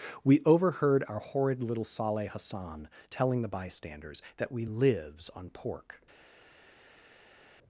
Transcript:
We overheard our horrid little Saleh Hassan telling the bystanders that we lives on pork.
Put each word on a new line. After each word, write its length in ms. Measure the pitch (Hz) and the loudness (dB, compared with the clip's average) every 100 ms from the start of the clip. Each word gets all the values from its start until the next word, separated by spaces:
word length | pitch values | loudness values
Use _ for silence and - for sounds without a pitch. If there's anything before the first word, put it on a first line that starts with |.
| - - | -14 0
We 180 | 135 143 | 6 8
overheard 580 | 160 170 180 - 147 139 - | 8 6 6 2 2 2 2
our 120 | 107 | -8
horrid 440 | - 139 135 127 | -4 0 0 0
little 200 | 117 113 | -2 -2
Saleh 460 | 110 - 110 107 101 | -4 -2 0 0 -4
Hassan 600 | - - 104 90 78 76 - - | -6 -8 -6 -8 -10 -14 -18 -14
telling 320 | - 127 123 | 0 0 2
the 80 | 113 | -2
bystanders 760 | 98 92 - 85 73 76 71 - - | -6 -8 -10 -12 -12 -14 -14 -16 -8
that 140 | 120 | -6
we 140 | 120 | -4
lives 640 | 113 107 135 101 76 76 - | -6 2 4 2 -4 -10 -10
on 180 | 90 87 | -10 -14
pork. 520 | - 120 78 - - _ - - - - - - - - - - - - - - - | -10 -8 -8 -12 -20 _ -20 -20 -20 -20 -20 -20 -20 -20 -20 -20 -20 -20 -20 -20 -20